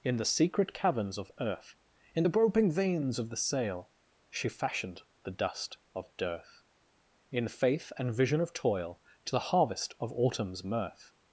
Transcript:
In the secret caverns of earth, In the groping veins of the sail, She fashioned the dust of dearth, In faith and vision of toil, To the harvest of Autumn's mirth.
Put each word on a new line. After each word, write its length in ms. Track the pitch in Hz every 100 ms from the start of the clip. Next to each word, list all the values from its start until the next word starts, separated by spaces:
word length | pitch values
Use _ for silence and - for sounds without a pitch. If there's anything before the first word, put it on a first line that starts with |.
In 140 | 131 120
the 80 |
secret 480 | 110 - 175 - 196
caverns 440 | - 190 123 98 95
of 120 | 95 -
earth, 360 | 120 90 - - _ _ _
In 80 | -
the 80 | 170
groping 420 | 214 226 220 214
veins 480 | 156 196 175 135 123
of 100 | 113
the 80 | 113
sail, 520 | - 135 113 90 - _ _ _ _
She 180 | - 117
fashioned 540 | - 135 - 95 85 - _
the 60 | -
dust 460 | 92 95 - - - _
of 220 | 95 90
dearth, 480 | - 90 85 - - _ _ _ _ _ _ _
In 160 | 123 117
faith 420 | - 127 135 - -
and 160 | 123
vision 260 | 113 127 151
of 140 | 170
toil, 480 | - 160 95 85 87 _ _
To 80 | -
the 60 | 127
harvest 540 | - 180 135 - - -
of 140 | 113
Autumn's 500 | - 123 - 98 90
mirth. 500 | 95 113 90 - - _ _